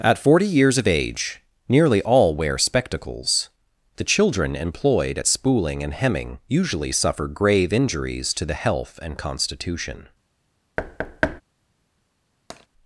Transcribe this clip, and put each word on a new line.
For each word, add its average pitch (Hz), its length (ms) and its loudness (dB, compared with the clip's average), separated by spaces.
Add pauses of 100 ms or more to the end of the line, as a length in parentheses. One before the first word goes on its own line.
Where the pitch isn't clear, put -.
At 113 140 2
forty 175 300 4
years 135 320 4
of 104 80 0
age, 67 540 -2 (280)
nearly 131 320 4
all 113 320 4
wear 73 240 -2
spectacles. - 920 -4 (480)
The - 60 -8
children 95 520 0
employed 78 640 0
at 69 100 -4
spooling 82 560 0
and 73 100 -6
hemming 67 540 -4
usually 85 460 -2
suffer 73 340 -2
grave 95 460 2
injuries 67 640 -2
to 87 100 -4
the 76 80 -4
health 73 480 -4
and 78 160 -10
constitution. - 920 -8 (2750)